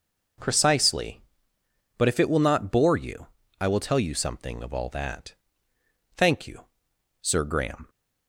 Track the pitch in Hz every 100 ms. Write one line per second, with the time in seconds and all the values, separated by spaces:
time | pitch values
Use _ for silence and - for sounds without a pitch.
0 | _ _ _ _ - - 151 143 - 69
1 | - - _ _ _ _ _ _ _ -
2 | 120 - 165 156 151 147 101 120 160 139
3 | 65 - - _ _ _ 98 101 - 139
4 | 87 71 71 60 67 58 60 65 62 69
5 | 71 - - _ _ _ _ _ _ _
6 | _ - 180 143 - - _ _ _ _
7 | _ _ - 85 73 76 62 - 80 _
8 | _ _